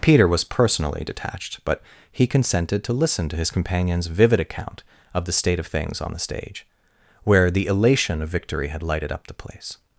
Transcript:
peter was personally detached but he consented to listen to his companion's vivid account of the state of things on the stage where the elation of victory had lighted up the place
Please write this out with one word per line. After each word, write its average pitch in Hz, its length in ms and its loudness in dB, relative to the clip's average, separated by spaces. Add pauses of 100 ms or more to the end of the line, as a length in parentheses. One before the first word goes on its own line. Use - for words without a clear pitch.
peter 131 260 6
was 85 160 2
personally 78 600 0
detached - 600 -10
but 76 180 -2 (300)
he 127 160 2
consented 101 560 0
to 120 100 -4
listen 127 360 -2
to 80 60 -6
his 82 160 -2
companion's 87 580 -2
vivid 107 320 4
account - 440 -8 (300)
of 87 120 -2
the 87 60 -6
state 87 280 0
of 82 80 -8
things 78 320 -6
on - 140 -6
the 78 60 -10
stage - 460 -10 (580)
where 92 260 6
the 95 160 2
elation 98 560 2
of 80 80 -6
victory 78 400 -4
had 78 120 -8
lighted 78 300 -4
up - 160 -10
the - 60 -16
place - 440 -16 (220)